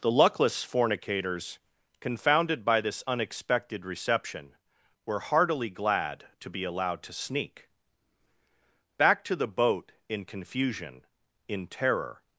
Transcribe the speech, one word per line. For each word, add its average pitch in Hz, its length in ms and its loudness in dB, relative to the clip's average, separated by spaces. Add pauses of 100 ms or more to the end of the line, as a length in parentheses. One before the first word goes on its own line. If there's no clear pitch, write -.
The 117 100 2
luckless 143 520 4
fornicators, 98 960 -2 (400)
confounded 147 640 2
by 113 160 4
this 107 280 -4
unexpected 120 760 -2
reception, 92 680 -4 (500)
were 104 140 -2
heartily 151 500 0
glad 92 560 -2 (160)
to - 80 -12
be 92 140 -6
allowed 90 400 -4
to - 100 -16
sneak - 540 -8 (1300)
back 170 280 4
to 190 100 0
the 135 120 0
boat 107 440 0 (160)
in 104 180 -6
confusion 92 760 -6 (460)
in 98 200 -6
terror. 85 540 -4 (180)